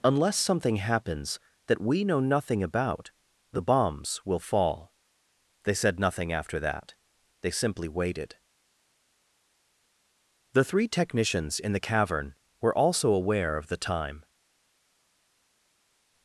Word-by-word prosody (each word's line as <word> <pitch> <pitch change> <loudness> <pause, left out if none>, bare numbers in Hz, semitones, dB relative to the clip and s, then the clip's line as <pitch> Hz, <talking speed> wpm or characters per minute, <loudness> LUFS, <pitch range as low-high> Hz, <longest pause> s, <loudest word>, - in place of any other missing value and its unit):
"Unless 145 +11 +4
something 145 - +2
happens 100 -9 -2 0.3
that - - +2
we 140 - +2
know 180 -8 +2
nothing 130 -6 +1
about, 90 - -2 0.4
the - - -2
bombs - - +1
will - - 0
fall." - - -1 0.7
They 105 - +2
said 100 -2 +2
nothing 90 -3 0
after 80 -2 -3
that - - -5 0.5
they - - -2
simply 85 - -1
waited. 90 +2 -4 2.2
The 135 0 +7
three 195 - +1
technicians 110 - 0
in 105 - -3
the 100 - 0
cavern 90 -12 0 0.3
were - - +2
also 165 +4 +5
aware 95 -5 +1
of 75 0 -8
the 85 - -4
time. 80 -4 -4
100 Hz, 120 wpm, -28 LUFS, 85-135 Hz, 2.2 s, The